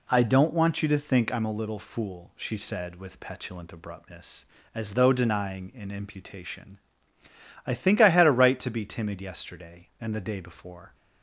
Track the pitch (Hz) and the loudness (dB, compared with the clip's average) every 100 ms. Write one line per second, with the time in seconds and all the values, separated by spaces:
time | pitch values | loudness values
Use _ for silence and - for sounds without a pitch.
0 | - 123 113 131 151 165 165 160 151 147 | 2 2 6 4 4 4 2 2 0 0
1 | - 127 110 117 110 107 107 104 - - | 2 2 2 -2 -2 -2 -4 -6 -6 -6
2 | 104 90 87 _ - 104 - 95 87 87 | -6 -8 -16 _ -8 -4 -4 -4 -6 -10
3 | 95 - - 90 - 90 85 82 85 85 | -14 -14 -14 -10 -10 -10 -12 -14 -14 -14
4 | _ 87 - - - _ _ 113 107 101 | _ -14 -12 -12 -14 _ _ -6 -2 4
5 | 127 127 120 104 98 95 92 127 101 101 | 4 4 2 2 -2 -6 -10 -12 -8 -8
6 | 101 95 - 95 90 - 90 101 _ _ | -8 -12 -14 -14 -14 -14 -16 -20 _ _
7 | _ _ - - - - - 151 185 208 | _ _ -20 -20 -20 -10 -6 0 2 6
8 | 208 170 165 123 127 - 123 110 104 - | 6 8 6 8 4 4 -4 -6 -6 -4
9 | 107 95 95 90 - 85 85 87 _ _ | -4 -4 -8 -10 -12 -14 -16 -18 _ _
10 | 113 107 98 98 90 - 90 87 90 _ | -6 -4 -4 -6 -8 -16 -16 -16 -18 _
11 | _ _ | _ _